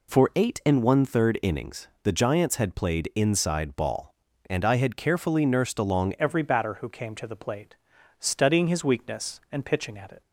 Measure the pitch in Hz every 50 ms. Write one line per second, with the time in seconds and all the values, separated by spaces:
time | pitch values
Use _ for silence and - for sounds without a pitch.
0 | _ - - 135 131 - _ 165 214 240 - - _ 151 147 131 113 120 135 139
1 | 135 - - 120 113 113 113 - - 95 78 67 55 - - - - _ _ _
2 | _ 104 87 - 120 123 147 175 175 139 - - 113 95 - - 107 87 82 82
3 | 78 - _ 107 107 107 104 95 - 87 78 78 78 73 69 - 80 69 55 -
4 | - - _ _ _ _ _ _ _ - 92 90 95 107 127 123 135 131 - -
5 | - 147 170 175 - 170 160 156 151 135 127 127 127 - - - 107 98 95 92
6 | 92 95 - - - 139 - 165 151 - 131 117 110 110 98 - - 117 - -
7 | 127 110 110 - 123 110 110 - - - 107 104 104 _ - _ _ _ _ _
8 | - _ _ _ - - - - 143 135 160 170 175 165 175 170 - 143 127 113
9 | _ - 110 - - - - - _ _ - 143 131 - 156 147 - - 104 101
10 | 95 - - - _ _